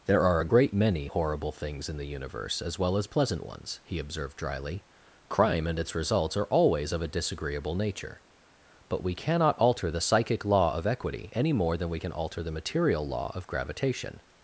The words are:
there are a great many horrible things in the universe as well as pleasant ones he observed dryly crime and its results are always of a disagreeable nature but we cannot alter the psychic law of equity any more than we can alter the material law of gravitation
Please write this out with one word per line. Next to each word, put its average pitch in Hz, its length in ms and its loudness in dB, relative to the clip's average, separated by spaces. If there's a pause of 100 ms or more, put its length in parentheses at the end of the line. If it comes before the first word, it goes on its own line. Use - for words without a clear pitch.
there 95 160 6
are 87 180 6
a 80 80 0
great 113 300 6
many 98 320 2
horrible 76 480 -2
things 73 360 -8
in 76 100 -6
the 71 80 -6
universe 67 540 -6
as 87 160 -6
well 92 200 2
as 104 100 0
pleasant 127 400 0
ones - 380 -12
he 82 160 -4
observed 73 360 -8
dryly 73 480 -6 (440)
crime 98 400 2
and 82 100 -2
its - 160 -4
results 82 420 0
are 101 100 0
always 87 440 2
of 82 100 -2
a 82 60 -2
disagreeable 78 680 -4
nature - 440 -6 (680)
but - 160 -2
we 90 100 0
cannot 160 420 2
alter 120 360 4
the 82 100 -2
psychic 113 420 2
law 92 320 4
of 82 80 -4
equity 82 480 -4
any 151 200 2
more 85 240 2
than 85 140 -4
we 82 100 -4
can 87 100 -4
alter 82 320 -6
the 80 80 -4
material 82 560 0
law 60 300 -4
of 90 100 -8
gravitation - 760 -4 (240)